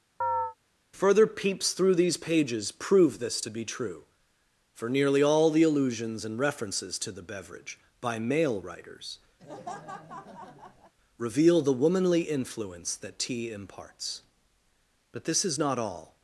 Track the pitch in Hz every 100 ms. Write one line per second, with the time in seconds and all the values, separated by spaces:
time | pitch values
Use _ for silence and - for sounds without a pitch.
0 | _ _ 466 - 302 - _ _ _ -
1 | 190 202 220 - 196 190 - - 190 175
2 | 180 165 160 165 139 113 101 - - 196
3 | 160 104 113 - 120 113 110 - 110 78
4 | _ _ _ _ _ _ _ - 117 135
5 | 139 139 143 156 160 156 160 147 135 113
6 | 113 110 110 110 143 - 104 - 92 -
7 | 117 98 90 98 85 73 - - _ _
8 | 120 113 113 147 156 104 90 82 85 85
9 | - - _ _ 302 - 349 392 - 381
10 | - 370 392 - 370 - - _ - _
11 | _ _ 117 120 165 170 139 123 156 185
12 | 180 170 170 147 120 - 101 87 85 -
13 | 101 - - 120 117 104 95 - 82 _
14 | - - _ _ _ _ _ _ _ _
15 | _ 120 - 135 196 143 147 123 110 85
16 | 78 _